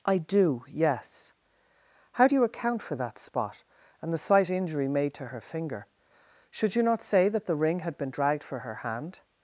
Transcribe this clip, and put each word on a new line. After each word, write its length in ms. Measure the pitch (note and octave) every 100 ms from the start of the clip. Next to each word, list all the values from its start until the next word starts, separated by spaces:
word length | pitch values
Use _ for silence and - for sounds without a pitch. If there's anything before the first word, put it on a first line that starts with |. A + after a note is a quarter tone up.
"I 120 | - F#3+
do; 460 | D#3+ G3+ F3+ A#2+ -
yes." 640 | D3 D#3+ B2 - - - _ _ _ _ _ _ _ _
"How 140 | - C4
do 80 |
you 100 | C#4
account 380 | A3+ - A#3+ A#3
for 140 | - B2+
that 220 | A#2+ -
spot 460 | - C3+ G#2 - _ _ _ _
and 120 | D#3+
the 40 | D#3+
slight 320 | - G3 F3+
injury 380 | F#3 F3+ D3+ C3+
made 260 | C#3+ C#3+ -
to 120 | B2
her 140 | B2
finger? 460 | - E3 D#3+ A2 - _ _ _ _ _ _
Should 260 | - G#3+ A#3
you 80 |
not 180 | A#3 A3+
say 260 | - F#3+ F#3+
that 160 | G#3 -
the 100 | D3+
ring 240 | D#3 F3
had 180 | E3 D3
been 120 | C3+
dragged 340 | C3 C#3+ D3+
for 160 | - B2+
her 160 | B2 G#2+
hand?" 440 | B2 A2+ D#3 - _ _